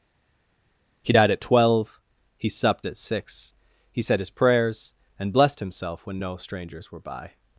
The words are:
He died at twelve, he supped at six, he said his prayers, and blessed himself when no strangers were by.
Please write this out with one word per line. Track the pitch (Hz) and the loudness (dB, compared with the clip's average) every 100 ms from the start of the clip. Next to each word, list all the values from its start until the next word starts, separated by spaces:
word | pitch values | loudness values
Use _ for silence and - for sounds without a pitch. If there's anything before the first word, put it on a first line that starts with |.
| _ _ _ _ _ _ _ _ _ _ | _ _ _ _ _ _ _ _ _ _
He | - | 2
died | 117 104 | 4 6
at | 95 | 2
twelve, | - 123 117 113 110 _ _ _ _ _ | 4 4 6 4 0 _ _ _ _ _
he | 110 | -6
supped | - 117 101 | 0 0 0
at | 95 | -6
six, | - - 107 - - - _ _ _ _ | -10 -8 -8 -8 -16 -18 _ _ _ _
he | - | -8
said | - 104 | 0 -2
his | 95 | -2
prayers, | - 127 120 113 110 - _ _ _ | 2 4 4 0 -6 -16 _ _ _
and | 101 | -2
blessed | 113 143 - | 4 2 2
himself | 95 - 87 85 | -10 -8 -8 -8
when | - 95 | -10 -8
no | 95 92 | -8 -8
strangers | - 95 87 82 - | -10 -10 -10 -14 -16
were | 82 | -16
by. | - 64 82 _ _ | -12 -12 -14 _ _